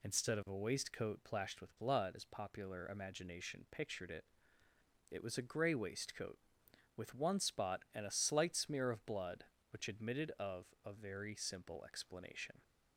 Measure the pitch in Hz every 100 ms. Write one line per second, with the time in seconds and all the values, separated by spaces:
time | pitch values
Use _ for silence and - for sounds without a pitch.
0 | 104 - - 107 98 98 107 135 - -
1 | 110 101 - 107 95 - 90 - 113 135
2 | 95 92 - - 101 - 95 90 87 101
3 | 95 90 90 87 - 92 - - 151 -
4 | 90 80 - _ - - - _ _ _
5 | - 90 117 - 123 151 165 143 95 -
6 | - - - - _ _ - - _ -
7 | - 123 160 196 - - 95 92 - 110
8 | 101 - - 151 175 - - 143 127 110
9 | - 101 90 90 - _ _ - - 104
10 | 110 131 156 - 101 92 90 - 107 101
11 | 101 98 104 107 - 95 87 82 - -
12 | - 90 92 - - - - _ _